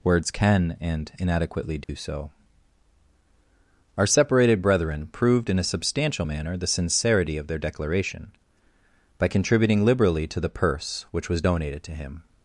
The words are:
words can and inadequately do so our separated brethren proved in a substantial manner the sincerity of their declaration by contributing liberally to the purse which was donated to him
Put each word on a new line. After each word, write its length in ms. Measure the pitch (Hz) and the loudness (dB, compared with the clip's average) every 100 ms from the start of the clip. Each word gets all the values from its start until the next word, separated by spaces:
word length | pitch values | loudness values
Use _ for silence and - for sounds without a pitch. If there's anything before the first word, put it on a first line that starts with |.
words 280 | 90 87 82 | 4 2 0
can 460 | - 104 101 85 - | 0 2 4 2 -2
and 300 | 85 80 78 - | -4 -4 -6 -4
inadequately 580 | 90 85 82 - 76 76 | -2 0 -2 -4 -6 -6
do 180 | 67 | -8
so 360 | 71 - 73 71 _ _ _ _ _ _ _ _ _ _ _ _ _ _ _ _ - | -10 -8 -8 -10 _ _ _ _ _ _ _ _ _ _ _ _ _ _ _ _ -2
our 100 | 101 | 2
separated 540 | - 143 131 120 107 | 4 4 4 4 4
brethren 460 | 98 95 80 76 76 | 4 2 2 -4 -8
proved 420 | - 120 123 113 | 0 2 2 2
in 100 | 92 | 0
a 40 | |
substantial 640 | 90 87 - - 147 - | 0 -4 -4 -2 -4 -2
manner 320 | 78 76 78 90 | -4 -4 -6 -4
the 120 | 87 | -4
sincerity 680 | - 85 - 117 107 80 76 | -2 0 0 2 2 2 -4
of 120 | 76 | -6
their 100 | 80 | -6
declaration 720 | 76 - 76 92 92 80 98 _ _ _ _ _ _ _ _ _ | -6 -6 -2 -2 -2 -8 -16 _ _ _ _ _ _ _ _ _
by 100 | 90 | 0
contributing 560 | 101 92 117 110 107 | 0 2 2 4 4
liberally 420 | 104 127 101 80 78 | 4 4 4 2 -2
to 120 | - | -4
the 80 | 80 | -6
purse 580 | - 87 71 - - - | -2 -2 -2 -8 -12 -8
which 180 | 87 - | -8 -4
was 140 | 85 | -2
donated 420 | 90 87 76 71 | 0 0 -2 -8
to 80 | - | -10
him 300 | 76 67 78 _ _ | -12 -10 -14 _ _